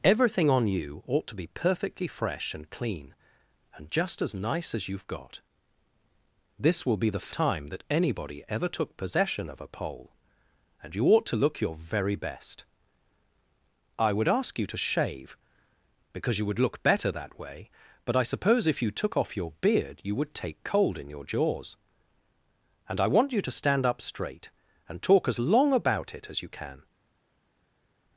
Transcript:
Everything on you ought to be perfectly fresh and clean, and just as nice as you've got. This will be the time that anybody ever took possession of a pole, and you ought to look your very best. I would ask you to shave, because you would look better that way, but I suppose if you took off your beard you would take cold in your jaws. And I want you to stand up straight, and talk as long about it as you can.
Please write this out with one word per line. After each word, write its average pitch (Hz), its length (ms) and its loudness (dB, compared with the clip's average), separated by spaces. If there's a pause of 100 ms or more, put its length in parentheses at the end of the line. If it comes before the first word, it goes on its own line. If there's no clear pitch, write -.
Everything 208 460 6
on 127 160 6
you 82 400 -2
ought 139 220 0
to - 80 -12
be 90 100 -6
perfectly - 600 -2
fresh - 480 -4
and 78 160 -10
clean, 82 420 -6 (640)
and 76 160 -14
just 175 280 -2
as 151 140 -2
nice 117 400 -2
as 107 160 -4
you've 98 160 -6
got. - 360 -10 (1160)
This 147 300 2
will 113 100 4
be 107 140 2
the 90 220 -6
time 95 340 0
that - 220 -10
anybody 104 580 -2
ever 131 220 -2
took - 260 -4
possession 95 540 -2
of 69 100 -12
a 69 80 -10
pole, 67 440 -8 (720)
and 78 140 -12
you 107 120 0
ought 220 180 6
to - 100 0
look 127 240 2
your 82 160 -2
very 98 400 -2
best. - 480 -8 (1300)
I 110 160 4
would 110 160 2
ask 247 280 0
you 104 80 0
to - 120 -6
shave, 76 580 -2 (760)
because 101 260 -2
you 107 60 0
would 101 140 0
look - 220 2
better 147 300 2
that 73 260 -10
way, 71 300 -12 (380)
but - 100 0
I 127 80 6
suppose 190 440 2
if - 140 0
you 107 100 2
took - 260 -2
off - 180 -2
your 85 240 -2
beard 71 440 0
you 101 120 -2
would 147 180 -2
take - 300 -6
cold 104 340 2
in 71 120 -10
your 73 160 -10
jaws. 113 520 -2 (1120)
And 95 120 -2
I 101 80 4
want 262 240 4
you 214 80 0
to 165 100 -4
stand 139 340 2
up 123 160 0
straight, - 500 -8 (380)
and 85 140 -8
talk 190 240 6
as 117 140 0
long 240 320 4
about 113 420 0
it - 160 -12
as - 120 -4
you 85 60 -10
can. 69 360 -10 (1300)